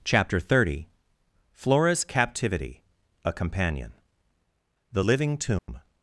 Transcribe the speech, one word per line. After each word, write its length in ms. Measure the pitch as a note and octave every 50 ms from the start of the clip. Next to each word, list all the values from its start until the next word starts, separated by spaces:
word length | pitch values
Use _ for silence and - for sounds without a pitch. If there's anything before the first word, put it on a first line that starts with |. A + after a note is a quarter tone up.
| _
CHAPTER 360 | - B2+ A2 F#2 - G2+ F2+
thirty. 500 | - - C3+ C3 A2+ E2 C#2+ C#2+ D#2 _ _ _ _ _ _ _ _ _ _ _ _ _ _
FLORA'S 520 | - - B2+ C3+ C#3+ D#3+ E3+ F3 - -
CAPTIVITY 760 | - - C3 A#2+ A#2+ - - B2+ G#2+ F#2+ D#2+ C#2+ A#1+ C2 - _ _ _ _ _ _ _ _ _
A 80 | E2+
COMPANION 640 | - - F2+ E2+ E2+ F#2+ F#2 E2+ D2+ C2+ B1 B1+ - _ _ _ _ _ _ _ _ _ _ _ _ _ _ _ _ _ _ _
THE 120 | - G2
LIVING 360 | F#2+ G#2 B2+ C3+ D3+ D3 D3
TOMB. 440 | D3 - - G#2+ F2+ _ - B1 - _ _ _ _